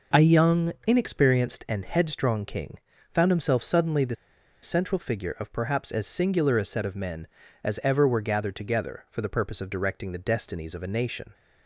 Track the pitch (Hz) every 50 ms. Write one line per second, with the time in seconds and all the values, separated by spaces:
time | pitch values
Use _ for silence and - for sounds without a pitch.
0 | _ _ - 151 156 165 170 156 160 165 170 170 170 170 - _ - - 240 247
1 | 240 - - - 143 131 127 123 123 127 - - - - 113 101 92 - - 170
2 | 175 156 143 - - 127 113 107 101 - - 98 73 - - - _ _ _ _
3 | _ _ _ 170 170 185 185 170 - - 135 120 - - - 170 165 165 156 147
4 | 135 120 117 _ _ _ _ _ _ _ _ _ - - - 170 185 - - 180
5 | - - 117 98 95 87 - - 104 - - - 117 117 139 135 - - - 110
6 | 104 - - - 175 190 190 180 151 143 123 113 101 - - 113 104 101 95 98
7 | 95 90 82 80 80 _ _ _ - - _ _ - 110 104 - - 135 135 143
8 | 147 131 123 113 104 110 104 107 107 101 95 - 104 104 113 113 87 69 62 -
9 | - _ _ - 104 101 - 120 104 - 107 - 98 95 101 92 95 98 - _
10 | 95 95 90 90 92 - 113 110 - - 95 85 80 80 90 85 87 92 101 117
11 | 123 120 - - - - - _ _ _ _ _ _